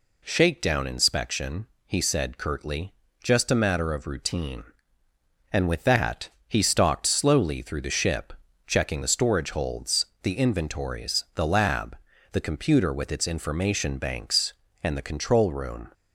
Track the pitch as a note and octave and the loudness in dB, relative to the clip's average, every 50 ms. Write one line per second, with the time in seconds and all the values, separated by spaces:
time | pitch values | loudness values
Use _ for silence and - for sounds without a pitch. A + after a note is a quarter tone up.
0 | _ _ _ _ _ - - - D#3+ - - _ - F2 D2+ C#2 C2+ C2 B1+ B1 | _ _ _ _ _ -6 4 4 4 4 4 _ -2 0 0 0 -2 -4 -2 2
1 | - - - D2 A#1+ - - - C#2 C2 D2 F#2 A2+ _ _ _ _ _ - F2+ | 0 2 2 0 -4 -4 -4 -4 -4 -4 -4 -6 -8 _ _ _ _ _ -2 0
2 | - - - D#2 C2+ B1 B1 - - D#2 C#2+ C#2 - D2 D2 D2 F2 G2 _ _ | 0 0 0 0 -2 -2 -6 -6 -4 -4 -4 -4 -4 -6 -4 -4 -6 -8 _ _
3 | _ _ _ _ - - B2 A#2+ - - C3 A#2 A2 G2+ F2+ E2+ E2+ D#2+ D2+ C#2+ | _ _ _ _ 2 2 2 2 4 2 2 2 4 2 2 0 0 -2 -2 -4
4 | - D#2+ C#2 C2+ - - - F2 D#2+ C#2 B1+ A#1 A#1 - _ _ _ _ _ _ | -4 -8 -8 -6 -6 -4 -4 -4 -4 -4 -8 -10 -14 -18 _ _ _ _ _ _
5 | _ _ _ _ _ _ _ _ _ _ - G#2 F#2 E2+ E2+ - - B2+ B2+ A#2 | _ _ _ _ _ _ _ _ _ _ 0 2 2 2 0 2 2 2 2 4
6 | C2+ A1+ A1+ _ - - _ _ _ _ - A2 F#2+ - - - F#2+ E2 C#2 - | 2 -2 -4 _ -14 -16 _ _ _ _ 0 2 2 2 4 4 4 4 4 0
7 | - - - - - C#3+ D3 C#3 G2+ D#2 C#2 B1+ B1+ - - D2 C2+ C#2 - - | -2 -2 -2 2 4 4 4 4 4 2 -2 -4 -6 -6 -6 -6 -4 -4 -4 0
8 | - G2 D2+ A1 - _ - - _ _ _ _ _ - - A#2 - - - C#2+ | 0 0 0 -2 -6 _ -20 -20 _ _ _ _ _ 0 0 0 0 0 -4 -6
9 | C2+ - - - B2 A#2+ G#2+ F2 D2 - - D#2 C#2 B1+ B1 A#1 A#1 - - - | -2 -2 0 2 2 2 2 0 0 -2 -4 -4 -4 -4 -4 -8 -4 -2 -2 -2
10 | - _ _ _ - G2+ F#2 A2+ C3+ B2+ G#2+ A#2 A#2 - - C#2+ C#2 C2 B1 A#1 | -2 _ _ _ -4 -4 0 2 0 2 2 0 -2 -2 -4 -6 -6 -6 -6 -8
11 | A1+ A1+ - - - _ _ - E2 D#2 F2+ G#2+ G#2+ G2 C#2 A1+ G#1+ - - - | -6 -4 -4 -4 -6 _ _ -2 0 2 4 2 2 2 0 -2 -4 -8 -14 -20
12 | - _ _ _ _ _ - G2 - - D#2 - - - D#3 C3+ F#2+ D#2 C2+ C#2 | -20 _ _ _ _ _ -4 -4 -2 -2 -6 -4 2 4 4 4 4 2 -2 -2
13 | C#2+ - D2+ C#2+ - F2 E2 D#2+ - D#2+ D2+ E2 F#2+ G2+ G2+ - - D2 C#2 C2+ | -4 -4 -2 -2 -2 -2 -2 -4 -4 -4 -2 0 0 0 0 0 -2 -2 -4 -4
14 | - C2 B1+ A#1 G#1+ - - - - - - _ _ _ _ _ - E2+ C#2+ C#2 | -4 -4 -6 -6 -6 0 0 0 0 -2 -8 _ _ _ _ _ -4 -2 -2 -2
15 | - - D2+ D2 - - B2 A#2 A2 F2+ C#2+ C#2 C2+ B1 A1+ A#1 A1+ - _ _ | -4 -6 -6 -6 0 2 4 4 4 2 0 -4 -6 -6 -8 -10 -12 -16 _ _
16 | _ _ | _ _